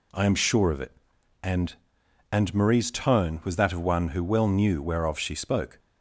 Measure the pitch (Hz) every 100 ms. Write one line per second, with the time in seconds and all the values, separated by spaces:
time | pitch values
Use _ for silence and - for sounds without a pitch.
0 | _ - 101 95 - 113 92 71 65 _
1 | _ _ _ _ 92 92 87 - _ _
2 | _ _ _ 101 95 98 104 120 107 -
3 | - 120 85 80 95 85 98 87 87 87
4 | 85 87 87 110 107 95 104 80 80 82
5 | 80 78 - 78 - 123 67 - _ _